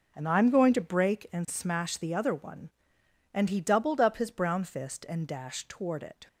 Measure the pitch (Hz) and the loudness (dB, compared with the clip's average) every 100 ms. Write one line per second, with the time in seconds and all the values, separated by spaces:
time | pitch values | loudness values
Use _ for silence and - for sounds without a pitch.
0 | _ - 156 175 240 269 254 247 170 180 | _ -8 2 4 6 8 6 4 0 2
1 | 190 208 - 175 170 - 180 170 170 - | 2 0 -6 -6 -6 -6 -4 -4 -4 -6
2 | 160 170 247 151 - - 165 _ _ _ | -4 -2 -2 -4 -8 -16 -18 _ _ _
3 | _ _ _ 190 202 196 170 208 294 277 | _ _ _ -2 0 0 2 2 2 2
4 | 226 226 226 - 175 180 180 135 135 - | 2 2 -8 -2 -2 -2 -4 -8 -8 -12
5 | - 165 156 139 127 - - - 175 120 | -8 -8 -6 -8 -8 -12 -14 -10 -8 -6
6 | 98 - - _ | -10 -18 -20 _